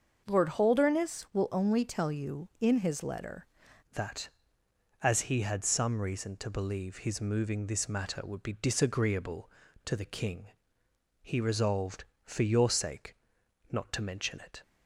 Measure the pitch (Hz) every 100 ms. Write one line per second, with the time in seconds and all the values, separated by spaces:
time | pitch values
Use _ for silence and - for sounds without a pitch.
0 | _ _ - 196 160 - 214 240 285 311
1 | 339 - - 196 - 185 202 226 240 -
2 | 156 147 143 143 175 _ 226 254 185 143
3 | - - - - - _ - - _ -
4 | 101 - - _ _ _ _ _ _ _
5 | 131 110 - 127 104 104 - - 117 113
6 | 98 95 101 98 - 104 98 101 92 -
7 | 117 101 104 104 110 104 104 107 - 104
8 | 95 - - 98 - 101 127 - 135 127
9 | 110 95 87 85 - - - - - 113
10 | 98 - 110 85 101 _ _ _ _ _
11 | _ _ - 127 113 107 107 98 95 -
12 | - _ - - 110 117 120 - 82 69
13 | - _ _ _ _ _ _ 117 - -
14 | 101 95 - - - - - _